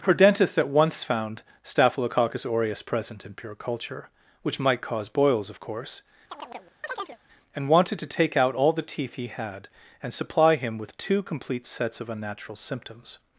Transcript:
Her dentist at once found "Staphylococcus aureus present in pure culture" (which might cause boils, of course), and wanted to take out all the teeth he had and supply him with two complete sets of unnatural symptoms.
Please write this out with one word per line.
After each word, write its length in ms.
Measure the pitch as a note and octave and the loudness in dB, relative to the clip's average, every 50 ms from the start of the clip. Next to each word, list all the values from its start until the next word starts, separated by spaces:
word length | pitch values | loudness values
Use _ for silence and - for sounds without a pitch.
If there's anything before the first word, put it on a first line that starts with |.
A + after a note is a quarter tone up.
Her 140 | - G3 E3 | 4 2 6
dentist 420 | C#3+ F#3+ G3+ G3 - G3 - - | 8 8 8 8 6 2 4 4
at 100 | E3+ C#3+ | 0 0
once 360 | C#3+ C#3 D3 D#3 D#3+ - - - | 4 4 4 4 4 2 -4 -2
found 400 | - B2 A2+ A2 G#2+ A2 - _ _ _ _ | -2 -2 -2 -2 -4 -8 -12 _ _ _ _
"Staphylococcus 800 | _ - - - C3 B2 - - B2 A#2+ - - A#2+ A2+ - A#2 - | _ -2 4 6 6 6 4 2 -4 0 2 2 2 2 0 -6 -4
aureus 380 | B2 A#2 A#2 A2+ G#2+ G#2 - | -2 0 0 0 0 -2 -6
present 420 | - - - A2+ G#2+ - A2 G#2 - | -4 -4 -2 -2 -2 -6 -10 -12 -14
in 120 | G#2+ G2 | -14 -14
pure 180 | - - A2 G#2 | -12 -14 -14 -14
culture" 560 | _ - - A#2+ A2+ - - C3+ C3 - - _ _ _ _ _ _ | _ -6 -6 -6 -6 -6 -10 -10 -12 -14 -16 _ _ _ _ _ _
(which 180 | _ B2+ B2 - | _ -6 -4 2
might 220 | C3+ C3+ B2+ A#2+ | 2 2 2 2
cause 280 | - - B2 A2 G#2+ A2 | -2 -4 -4 -4 -4 -2
boils, 420 | _ C#3+ C#3+ C#3+ B2+ A2 G2+ G2+ | _ 4 4 4 4 2 0 -6
of 80 | G2+ - | -12 -12
course), 420 | - - G#2+ A2+ C3+ - - - _ _ _ _ _ _ E4+ D4 - B3 A3+ - G3 E3+ _ _ - C#5 C5 - G4 - B3 _ _ _ _ _ _ _ _ | -10 -8 -8 -8 -8 -10 -12 -12 _ _ _ _ _ _ -16 -14 -14 -14 -14 -18 -18 -20 _ _ -12 -12 -10 -10 -10 -12 -12 _ _ _ _ _ _ _ _
and 140 | C#3+ C#3 C#3 | -6 0 4
wanted 300 | D#3 F3 F3+ - - E3 | 4 4 4 2 -2 -8
to 80 | E3 | -8
take 320 | C3+ - - E3 D#3 - C#3+ | -8 0 0 0 2 4 2
out 160 | B2+ B2+ - | 2 2 2
all 180 | B2+ C3+ D#3 | 4 2 4
the 80 | D#3+ D#3+ | 4 2
teeth 360 | D3+ - - - C#3 B2 - | -6 -6 -6 -6 -6 -6 -6
he 100 | - B2 | -10 -10
had 420 | A2+ - - A2+ G#2 F#2+ G2 G2 - _ - - - _ _ | -8 -8 -8 -8 -8 -8 -12 -16 -18 _ -20 -20 -20 _ _
and 120 | - B2+ - | -10 -6 -4
supply 400 | - - - - E3 D#3 D#3+ D#3+ | -4 -6 -2 2 4 6 6 6
him 240 | B2+ C3 A#2 A2 A2 | 4 0 -6 -6 -6
with 180 | A2 - - | -10 -12 -8
two 240 | - - - G3 G3+ | -8 0 0 0 0
complete 460 | F#3+ - E3+ C3+ - - C3 B2 - | 0 -4 -8 -8 -4 -6 -6 -6 -4
sets 340 | - - - B2 A2+ - - | -8 -4 -2 -4 -4 -4 -6
of 80 | A#2 A2+ | -8 -8
unnatural 480 | A2+ G#2+ G#2+ G#2 G#2 - - - G#2+ | -8 -8 -6 -8 -8 -10 -12 -14 -12
symptoms. 600 | - - - C3+ B2 - - A2 A#2 B2 - - - _ _ _ | -10 -6 -6 -6 -8 -8 -14 -16 -12 -12 -12 -12 -12 _ _ _